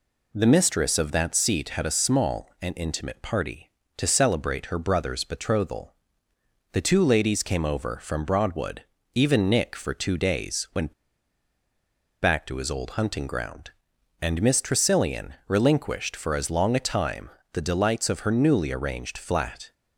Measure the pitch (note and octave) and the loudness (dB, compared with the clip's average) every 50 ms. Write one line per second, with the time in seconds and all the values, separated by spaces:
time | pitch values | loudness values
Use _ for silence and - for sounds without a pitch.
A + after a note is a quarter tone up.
0 | _ _ _ _ _ _ - G2+ G#2+ A#2 C#3 F#3 F3+ - - - D2 - - - | _ _ _ _ _ _ -2 4 6 6 6 6 6 2 0 0 0 0 0 0
1 | D#2+ D2+ D2 E2 E2 E2 - - - - G#2 D2+ C#2 - - - D#2+ D#2 - - | -2 0 0 0 0 0 0 0 0 0 0 -2 -4 -6 -6 -4 -4 -2 0 0
2 | - - B2+ C#3 A2 C#2+ A#1 G#1+ - _ _ _ - F2+ E2+ - E2 D#2+ D2+ - | 0 2 2 2 0 -2 -4 -6 -10 _ _ _ -8 -8 -6 -4 -4 -4 -4 -6
3 | - B1+ - _ - - - G#2 E2 - A1 - - _ _ _ _ _ _ - | -8 -10 -10 _ -8 -4 -2 -2 -2 -4 -8 -14 -18 _ _ _ _ _ _ -4
4 | - - - - C#3 B2 F#2 D#2 C#2+ C#2+ C2+ C2+ - - F2 E2+ E2 F#2 F#2+ E2+ | -2 0 2 4 4 2 2 0 -2 -4 -4 -4 -6 -6 -6 -4 0 0 0 0
5 | - C2 B1+ - - _ D#2+ - - - A2 G#2+ F#2+ D#2 B1 G1+ - - _ _ | 0 -2 -6 -6 -6 _ -8 -8 -2 0 0 0 0 -2 -6 -10 -10 -14 _ _
6 | _ _ _ _ _ _ _ _ _ _ _ _ _ _ - G2 - - F3+ G3 | _ _ _ _ _ _ _ _ _ _ _ _ _ _ -4 -2 0 2 4 4
7 | F#3+ C#3 A#2 G#2+ G#2 A2 G#2 - - - G2 E2+ D#2+ D2+ D2 C#2 - A#1+ A#1+ - | 6 6 4 4 4 2 0 -2 -2 -2 0 0 0 0 -2 -2 -4 -6 -8 -8
8 | - - E2 D2+ D#2 D#2 F#2+ G2 G#2+ G2+ E2 D#2+ A#1+ G1+ G1+ - - _ _ _ | -6 -4 -4 -4 0 0 2 2 2 0 -2 -4 -6 -6 -8 -12 -16 _ _ _
9 | _ _ _ A#2+ C3+ C#3+ D3 A2 F#2+ F#2 A2+ A#2 - - - - - - - _ | _ _ _ 2 4 4 4 4 4 4 2 2 0 -2 -8 -10 -8 -8 -6 _
10 | - G2+ F#2 D#2+ - F#2+ E2+ A#1 G#1 - - - - _ _ F2 D#2+ D2+ _ _ | -2 -2 0 0 0 0 0 -2 -4 -6 -6 -6 -6 _ _ -4 -4 -4 _ _
11 | _ _ _ _ _ _ _ _ _ _ _ _ _ _ _ _ _ _ _ _ | _ _ _ _ _ _ _ _ _ _ _ _ _ _ _ _ _ _ _ _
12 | _ _ _ _ - F2+ E2 D2 - - C2+ C2 C2 C#2+ D2 C2 B1+ - - - | _ _ _ _ 2 2 2 0 -4 -8 -8 -6 -4 -4 -4 -4 -6 -6 -2 -2
13 | A2 G#2 - - C#2 C2+ C2+ B1 A#1 - - - - - _ _ _ _ _ _ | -2 -2 -2 -6 -6 -4 -6 -6 -6 -6 -12 -16 -20 -20 _ _ _ _ _ _
14 | _ _ _ _ - E2 E2 E2 G2 B2 C3+ - - - C3+ - - - G3 F3 | _ _ _ _ -2 -2 0 2 4 4 2 2 0 0 0 0 2 2 2 2
15 | G#2+ D2+ C2 A1+ G1+ G1+ - _ _ - F#2+ G#2 A#2 C#3+ D#3 C#3 - - - - | 2 0 -2 -6 -10 -12 -14 _ _ 0 2 4 6 4 4 4 0 -4 -6 -6
16 | - - - - - D#2+ D2+ C#2+ C#2 - E2 E2+ F#2 A2 A#2+ B2+ - - - G#2 | -6 -10 -10 -6 -4 -2 -2 -2 -2 0 2 2 2 2 2 0 -2 0 -2 0
17 | E2 C2 - - - - - _ _ _ - - D#2 E2 F2 F2+ G2+ A2 A2+ A2+ | 0 -2 -4 -8 -12 -16 -20 _ _ _ -6 -4 -2 0 2 2 4 2 2 0
18 | - - G2 - - G#2+ A2 A#2 C#3 D#3+ D3 G2+ D#2 C2+ C2 B1+ C#2 C#2 B1+ B1 | 0 -2 -2 0 0 0 2 4 6 6 4 4 2 0 -2 -4 -4 -4 -4 -6
19 | A#1+ - - - - - F2+ D#2+ C2 - - - - - _ _ _ _ _ | -8 -10 -12 -12 -4 -2 0 0 0 -2 -8 -16 -20 -20 _ _ _ _ _